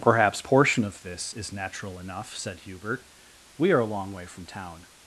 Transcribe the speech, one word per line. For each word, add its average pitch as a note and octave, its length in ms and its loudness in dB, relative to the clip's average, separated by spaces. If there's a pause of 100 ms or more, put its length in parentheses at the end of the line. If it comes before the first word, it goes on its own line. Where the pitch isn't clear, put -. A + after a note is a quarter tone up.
"Perhaps A2+ 400 6
portion C3 460 4
of G2+ 180 -10
this F2+ 300 -10
is G#2+ 200 -10
natural F#2+ 460 -8
enough," F#2+ 380 -12
said F2+ 260 -10
Hubert, G#2 440 -8 (520)
"we F3+ 140 4
are C#3+ 80 6
a A2 60 2
long G2+ 260 -4
way F2+ 140 -10
from F2 200 -16
town." E2+ 420 -14 (180)